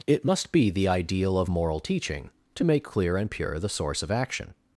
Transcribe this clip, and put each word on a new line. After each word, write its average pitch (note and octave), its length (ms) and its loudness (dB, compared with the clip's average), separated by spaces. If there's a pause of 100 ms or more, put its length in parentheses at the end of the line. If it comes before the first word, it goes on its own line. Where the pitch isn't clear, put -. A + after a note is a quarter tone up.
It C#3+ 180 2
must F#3 260 0
be C3 180 4
the F#2+ 180 0
ideal F#2 500 2
of F#2 120 2
moral E2+ 340 0
teaching E2 500 -6 (240)
to - 100 0
make D3+ 180 4
clear F2+ 340 0
and G#2 120 -2
pure D2+ 300 -4
the G2+ 100 -4
source D2 340 -4
of D#2+ 80 -6
action. A2+ 440 -4 (240)